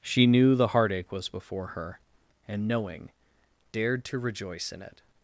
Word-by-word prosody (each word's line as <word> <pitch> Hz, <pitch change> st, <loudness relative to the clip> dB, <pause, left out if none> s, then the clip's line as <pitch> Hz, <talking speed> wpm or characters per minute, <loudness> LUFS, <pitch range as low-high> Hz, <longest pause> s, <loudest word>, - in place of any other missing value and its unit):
She 125 Hz, -2 st, +5 dB
knew 130 Hz, +2 st, +7 dB
the 125 Hz, -2 st, +4 dB
heartache 100 Hz, -7 st, +1 dB
was 95 Hz, -1 st, -5 dB
before 95 Hz, 0 st, -9 dB
her, -, -, -11 dB, 0.5 s
and 105 Hz, +1 st, -4 dB
knowing, 110 Hz, -7 st, -4 dB, 0.6 s
dared 120 Hz, +3 st, -1 dB
to 135 Hz, -, -5 dB
rejoice 100 Hz, -8 st, -6 dB
in -, -, -15 dB
it. -, -, -19 dB
110 Hz, 160 wpm, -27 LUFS, 95-125 Hz, 0.6 s, knew